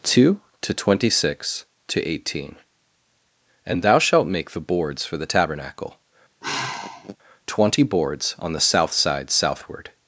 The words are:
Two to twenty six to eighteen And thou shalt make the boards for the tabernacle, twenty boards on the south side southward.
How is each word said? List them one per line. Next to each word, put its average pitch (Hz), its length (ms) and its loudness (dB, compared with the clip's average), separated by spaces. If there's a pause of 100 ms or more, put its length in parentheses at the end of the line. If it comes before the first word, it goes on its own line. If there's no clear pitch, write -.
Two 156 360 6 (220)
to - 120 -6
twenty 95 600 2
six - 300 -10 (220)
to - 200 -2
eighteen 76 480 -8 (1120)
And 90 160 -2
thou 110 160 6
shalt 160 260 4
make 82 260 -4
the - 80 -8
boards 80 460 -2
for - 100 -8
the 78 120 -6
tabernacle, 78 720 -2 (1500)
twenty 107 340 2
boards 76 560 0
on 82 140 -6
the 76 80 -6
south 85 320 2
side 71 400 -2
southward. - 580 -4 (180)